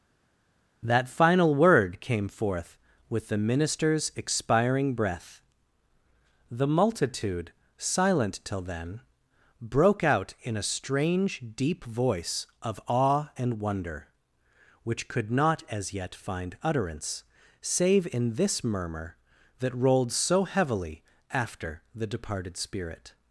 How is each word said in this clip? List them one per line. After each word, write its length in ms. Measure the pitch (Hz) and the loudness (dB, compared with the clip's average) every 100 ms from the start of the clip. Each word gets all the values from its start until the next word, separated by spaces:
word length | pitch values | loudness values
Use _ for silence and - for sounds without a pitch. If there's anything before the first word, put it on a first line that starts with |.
| _ _ _ _ _ _ _ _ | _ _ _ _ _ _ _ _
That 240 | 113 120 127 | 2 2 2
final 460 | - 165 185 165 | 4 6 6 6
word 480 | 143 175 151 92 90 | 6 8 8 4 -4
came 260 | - 113 98 | -2 -2 -2
forth 480 | - 107 87 85 - _ _ _ | -2 -2 -2 -6 -20 _ _ _
with 200 | 113 - | -6 -2
the 100 | 107 | -2
minister's 760 | 107 131 151 - 156 156 - - | 2 2 0 0 0 0 -2 -8
expiring 800 | - - - 113 120 135 139 | -6 -6 2 2 4 2 0
breath. 460 | 120 104 85 - - _ _ _ _ _ _ _ _ _ _ _ | 0 -2 -2 -12 -20 _ _ _ _ _ _ _ _ _ _ _
The 180 | 120 139 | -2 2
multitude, 840 | 160 214 226 120 - 104 87 85 _ _ _ | 4 2 2 -2 -2 -4 -4 -8 _ _ _
silent 640 | - - 190 175 104 - | -4 0 2 2 0 -4
till 160 | - 101 | -8 -8
then, 400 | 90 85 82 110 _ _ _ _ _ _ | -6 -8 -8 -12 _ _ _ _ _ _
broke 420 | 113 127 185 202 | -2 4 4 4
out 300 | 160 113 95 - | 2 2 0 -10
in 160 | 127 110 | -6 -4
a 140 | - | -4
strange, 680 | - - 139 160 180 196 - 117 107 | -6 -2 0 2 2 0 -4 -14 -4
deep 300 | 131 180 120 | -2 -2 -6
voice 600 | 113 127 92 - - - _ | 0 0 0 -4 -8 -10 _
of 200 | 117 104 - | -8 -8 -2
awe 440 | 123 135 143 151 - | 2 4 2 -2 -4
and 220 | 123 110 | -4 -2
wonder, 480 | 104 101 87 76 - _ _ _ _ _ _ _ | -2 -4 -6 -10 -14 _ _ _ _ _ _ _
which 260 | 117 113 - | -6 -6 -4
could 220 | 123 107 | -6 -2
not 320 | 123 156 156 - | 2 2 0 -6
as 240 | 107 95 | -8 -6
yet 220 | 98 92 - | -8 -8 -10
find 420 | - 92 90 - | -8 -6 -6 -6
utterance, 600 | 160 143 90 78 - - _ _ _ _ | -2 -2 -4 -6 -10 -10 _ _ _ _
save 500 | - - 180 202 175 | -6 0 4 2 2
in 220 | 123 120 | -2 -2
this 300 | 113 202 - | 0 -2 0
murmur 540 | 120 101 85 80 82 - _ _ _ _ | -2 -2 -4 -8 -10 -16 _ _ _ _
that 180 | 127 123 | -6 2
rolled 340 | 131 131 123 | 4 4 2
so 340 | - - 180 180 | -2 2 2 2
heavily 580 | 196 156 107 82 78 _ _ _ | 0 0 -2 -4 -12 _ _ _
after 520 | 135 113 - 82 76 _ | -4 -4 -6 -10 -10 _
the 140 | 107 110 | -8 -6
departed 500 | 113 - 98 90 85 | -6 -4 -6 -6 -10
spirit. 560 | - 101 85 - - _ _ | -8 -6 -8 -10 -18 _ _